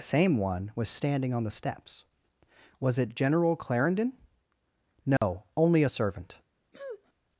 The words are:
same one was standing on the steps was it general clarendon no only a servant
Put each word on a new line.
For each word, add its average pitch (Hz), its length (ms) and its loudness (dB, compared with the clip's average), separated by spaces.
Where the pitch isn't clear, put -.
same 156 380 2
one 95 360 -2
was 113 120 -2
standing 135 460 -2
on 117 100 -2
the 104 80 -4
steps - 540 -10
was 127 200 0
it 117 160 -2
general 165 420 2
clarendon 180 560 0
no 104 380 0
only 160 260 4
a 135 60 4
servant 101 500 -4